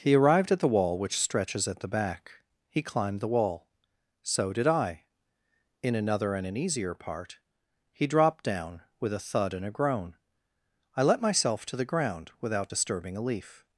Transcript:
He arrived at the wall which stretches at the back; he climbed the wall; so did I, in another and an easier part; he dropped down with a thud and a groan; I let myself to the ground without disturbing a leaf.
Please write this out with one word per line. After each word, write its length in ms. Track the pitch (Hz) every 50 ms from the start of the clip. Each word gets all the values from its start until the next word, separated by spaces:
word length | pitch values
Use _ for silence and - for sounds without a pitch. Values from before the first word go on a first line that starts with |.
He 140 | - 143 139
arrived 360 | 135 139 143 160 185 190 -
at 100 | 196 180
the 120 | - 139 110
wall 240 | 101 92 87 90
which 220 | 92 98 95 - -
stretches 480 | - - - 110 95 - - 104 95
at 140 | 101 95 -
the 60 | -
back; 540 | 95 110 107 107 95 87 - _ - - - _ _ _ _ _ _
he 100 | _ 156
climbed 380 | 147 - - 120 101 101 98 101
the 80 | 117
wall; 400 | 110 120 120 110 95 85 80 _ _ _ _ _ _ _ _ _ _ _ _ _
so 280 | - - - 101 95
did 140 | 95 113 120
I, 400 | 151 165 165 120 90 82 - _ _ _ _ _ _ _ _ _ _ _ _ _ _ _ _ -
in 100 | 127 117
another 400 | 110 104 110 107 98 107 101 98
and 140 | 95 92
an 100 | 92 98
easier 380 | 120 165 190 160 123 98 90 85
part; 420 | _ - - 78 85 90 - - _ _ _ _ _ _ _ _ _ _ _ _
he 140 | - 147
dropped 360 | 139 147 156 156 160 160 - -
down 380 | 127 101 90 82 82 87 82 - _ _ _
with 140 | 127 107 104
a 60 | 101
thud 340 | - - - 117 98 95 95
and 100 | 90 95
a 60 | 104
groan; 460 | 104 - 143 143 131 107 87 87 82 _ _ _ _ _ _ _ _ _ _ _ _ _ _ _ _
I 60 | 131 131
let 180 | 156 226 269
myself 460 | 233 214 185 - - 127 110 104 -
to 80 | - -
the 100 | 123 127
ground 460 | 123 170 165 147 117 87 82 78 - - _
without 300 | - 113 107 101 98 -
disturbing 480 | - - - - 107 87 92 95 92
a 40 | 104
leaf. 440 | 117 127 120 95 - - - - _ _ _